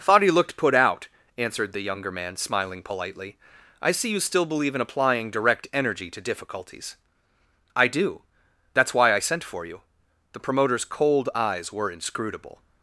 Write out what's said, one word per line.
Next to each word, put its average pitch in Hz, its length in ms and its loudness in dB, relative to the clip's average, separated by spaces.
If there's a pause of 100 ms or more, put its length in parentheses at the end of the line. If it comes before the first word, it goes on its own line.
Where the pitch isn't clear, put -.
"Thought 202 220 8
he 190 80 6
looked 170 260 2
put 143 160 4
out," 127 360 4 (280)
answered 110 360 -4
the 101 120 -6
younger 98 260 -6
man, 90 240 -8
smiling 92 460 -6
politely. 95 560 -10 (460)
"I 156 80 2
see 202 180 -2
you 208 100 -2
still 175 280 0
believe 147 260 -2
in 135 80 -4
applying 120 480 0
direct 110 420 0
energy 107 380 -4
to 95 100 -14
difficulties." - 760 -10 (800)
"I 123 120 6
do. 95 360 -2 (500)
That's 131 220 4
why 120 180 8
I 101 60 2
sent - 240 -2
for 87 200 -8
you." 85 180 -12 (520)
The 117 60 -14
promoter's 131 460 0
cold 147 500 2
eyes 101 380 -2
were 101 180 -4
inscrutable. 90 720 -10 (200)